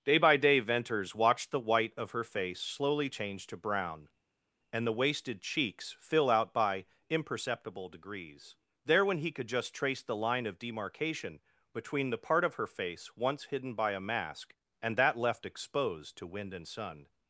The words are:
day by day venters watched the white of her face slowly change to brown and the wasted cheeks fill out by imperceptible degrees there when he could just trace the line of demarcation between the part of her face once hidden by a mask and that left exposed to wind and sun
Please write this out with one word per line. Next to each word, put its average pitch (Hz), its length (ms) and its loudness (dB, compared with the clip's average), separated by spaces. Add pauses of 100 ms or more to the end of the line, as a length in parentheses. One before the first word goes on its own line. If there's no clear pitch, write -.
day 147 140 6
by 156 180 8
day 139 240 6
venters 113 540 0
watched 113 380 4
the 143 80 0
white 113 360 2
of 113 140 -6
her 117 140 -4
face 92 360 -4
slowly 143 480 -2
change 101 380 -8
to - 120 -12
brown 87 520 -4 (640)
and 117 140 0
the 113 60 2
wasted 127 500 -2
cheeks - 560 -4
fill 147 320 2
out 110 240 2
by 98 320 0 (240)
imperceptible 113 760 -4
degrees 82 680 -14 (280)
there 180 220 6
when 196 140 2
he 156 120 -2
could 135 160 -8
just 120 280 -2
trace 135 260 -2
the 113 160 -4
line 117 300 0
of 92 100 -6
demarcation 110 840 -6 (340)
between 135 340 -2
the 113 80 0
part 165 260 2
of 170 120 0
her 110 100 -4
face 90 500 -8
once 131 300 -2
hidden 127 300 -6
by 107 160 0
a 98 100 -2
mask 98 540 -6 (260)
and 113 160 -2
that 135 180 4
left 117 300 -2
exposed 95 720 -4
to 92 100 -10
wind 98 280 -8
and 85 120 -12
sun 80 420 -10 (220)